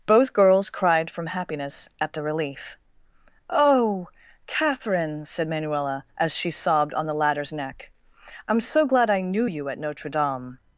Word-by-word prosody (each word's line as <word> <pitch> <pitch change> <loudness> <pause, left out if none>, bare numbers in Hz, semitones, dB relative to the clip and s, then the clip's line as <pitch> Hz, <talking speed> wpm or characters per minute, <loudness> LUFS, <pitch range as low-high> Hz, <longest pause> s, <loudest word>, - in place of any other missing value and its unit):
Both 235 +5 +5
girls 195 +1 +5
cried 165 -3 +1
from 170 -1 -8
happiness 155 -6 -3
at 155 0 -3
the 155 -2 -6
relief. 150 -2 -5 0.8
"Oh! 235 -11 +3 0.4
Catherine," 190 - -2
said 160 +1 -1
Manuela 145 -3 -4
as 165 -2 +2
she 175 - +2
sobbed 150 -2 +2
on 155 - -2
the 155 - -4
latter's 150 0 -1
neck, 140 -3 -10 0.6
"I'm 220 +2 +2
so 310 +6 +5
glad 245 -4 +3
I 195 -2 +1
knew 190 +6 -1
you 150 -12 -4
at 135 - -6
Notre 150 0 -8
Dame!" 130 -4 -3
160 Hz, 155 wpm, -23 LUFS, 150-200 Hz, 0.8 s, Both